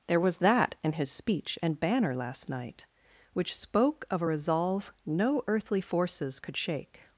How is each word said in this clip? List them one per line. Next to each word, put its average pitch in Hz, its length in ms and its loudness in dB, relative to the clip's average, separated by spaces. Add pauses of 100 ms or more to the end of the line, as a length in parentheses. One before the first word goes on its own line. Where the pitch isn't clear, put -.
There 170 120 4
was 175 200 2
that 202 440 4
in 156 100 2
his 151 180 -2
speech - 500 -2
and 160 180 0
banner 180 360 2
last 127 340 -8
night 123 360 -8 (480)
which - 220 -2
spoke - 540 0
of 180 120 0
a 170 60 2
resolve 165 680 0 (140)
no 220 420 0
earthly 208 340 0
forces 170 580 -2
could - 180 -10
shake. - 440 -6 (160)